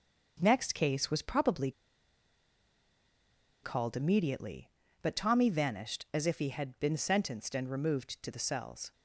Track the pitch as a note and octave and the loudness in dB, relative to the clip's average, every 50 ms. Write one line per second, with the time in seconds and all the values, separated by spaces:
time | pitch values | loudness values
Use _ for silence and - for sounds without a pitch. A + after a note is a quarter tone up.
0 | _ _ _ _ _ _ _ - E3 G#3 B3 B3+ - - - - D#3+ C#3+ C3+ C3+ | _ _ _ _ _ _ _ 4 6 6 6 6 2 -6 0 2 2 2 2 0
1 | - - D3+ D3+ - - - C4+ D#4 C4 F3+ - C3+ C3+ - _ _ _ _ _ | 0 -2 -2 -2 -2 0 0 2 4 2 2 2 -2 -4 -4 _ _ _ _ _
2 | _ _ _ _ _ _ _ _ _ _ _ _ _ _ _ _ _ _ _ _ | _ _ _ _ _ _ _ _ _ _ _ _ _ _ _ _ _ _ _ _
3 | _ _ _ _ _ _ _ _ _ _ _ _ _ - - C3 A#2 A#2+ - B2 | _ _ _ _ _ _ _ _ _ _ _ _ _ -6 -4 -2 -2 -2 -2 -2
4 | C#3 D#3+ G3+ G#3+ F3 C#3+ C3 - - G#2+ D2 B1+ - _ _ _ _ _ _ _ | 0 2 4 4 2 0 -4 -4 -8 -10 -10 -12 -14 _ _ _ _ _ _ _
5 | - D#3+ - - - G#3+ A#3+ B3 B3 A#3 F3 D3+ D3 C3+ A2 F#2+ G#2+ - - - | -4 -4 -4 0 2 4 4 6 4 4 4 2 0 0 -2 -4 -8 -8 -8 -10
6 | - _ - D#3 D3 E3+ D#3+ - D3+ C3+ - - C#3+ C3 B2 _ D3+ D3 D#3 D3+ | -8 _ -2 0 0 0 0 0 -2 -4 -2 -4 -6 -6 -4 _ 0 0 0 0
7 | - - F#3 G#3 G3 - B2 G#2 - - - C3 C3 B2+ C3+ C3+ C#3+ D#3+ D3+ C3 | 0 2 2 0 0 -2 -6 -8 -8 -6 -4 -4 -4 -2 -4 -2 0 0 0 0
8 | B2 - - _ - - A#2+ B2 - - C#3+ B2 A2+ A2+ A#1+ - - - _ _ | -2 -6 -14 _ -10 -10 -8 -6 -4 -4 -4 -4 -6 -8 -12 -12 -14 -14 _ _